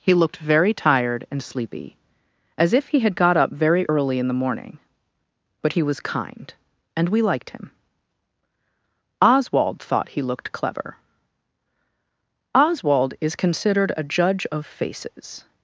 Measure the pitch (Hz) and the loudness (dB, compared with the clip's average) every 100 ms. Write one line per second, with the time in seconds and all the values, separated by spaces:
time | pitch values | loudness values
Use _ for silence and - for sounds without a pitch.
0 | - 180 165 - 151 151 190 220 156 135 | 4 4 2 -2 2 2 4 2 2 2
1 | 123 120 - 143 - 131 117 - 71 _ | 0 -4 -6 -8 -6 -8 -8 -10 -12 _
2 | _ _ _ _ _ - 170 247 - 285 | _ _ _ _ _ -2 2 2 2 0
3 | 220 180 180 170 147 143 156 175 180 151 | 0 2 2 4 0 2 2 2 2 0
4 | 139 127 127 127 131 113 - - _ _ | 2 0 0 -2 -2 -4 -8 -18 _ _
5 | _ _ _ _ _ _ 151 175 147 143 | _ _ _ _ _ _ 0 0 0 -2
6 | - 127 98 - - - _ _ _ - | -4 -6 -6 -12 -20 -20 _ _ _ -2
7 | 170 220 220 131 - - - _ _ _ | 0 2 2 0 -6 -16 -18 _ _ _
8 | _ _ _ _ _ _ _ _ _ _ | _ _ _ _ _ _ _ _ _ _
9 | _ _ 208 262 254 139 95 - - 117 | _ _ 4 4 2 0 0 -4 -4 -2
10 | - - 131 127 - - - - - - | -2 -6 -4 -6 -10 -6 -6 -6 -12 -16
11 | _ _ _ _ _ _ _ _ _ _ | _ _ _ _ _ _ _ _ _ _
12 | _ _ _ _ _ 247 311 339 156 139 | _ _ _ _ _ 2 2 2 2 2
13 | 135 - 156 - 180 165 214 202 190 - | 2 -2 -4 0 -2 0 0 0 0 -4
14 | 147 - 175 196 - 151 147 - - - | -4 0 0 0 -4 -8 -8 -8 -8 -6
15 | - - - - _ _ | -14 -16 -18 -20 _ _